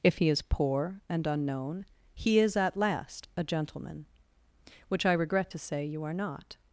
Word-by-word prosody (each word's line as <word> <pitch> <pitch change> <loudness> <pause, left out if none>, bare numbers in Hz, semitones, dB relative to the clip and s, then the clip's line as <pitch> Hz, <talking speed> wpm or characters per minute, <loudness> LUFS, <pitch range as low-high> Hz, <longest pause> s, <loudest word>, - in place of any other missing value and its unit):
If 180 - +7
he 170 - +4
is 150 -1 +4
poor 150 +7 -1
and 165 -2 -1
unknown 145 +4 -2 0.3
he 220 -2 +4
is 220 -1 +4
at 190 -1 +2
last 210 -2 -1
a 175 - -1
gentleman, 150 - -5 0.8
which 190 +1 0
I 180 - +7
regret 175 +2 +1
to 165 - -9
say 145 0 -4
you 155 +1 -5
are 155 +1 -4
not." 200 +4 -6
165 Hz, 180 wpm, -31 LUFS, 150-190 Hz, 0.8 s, If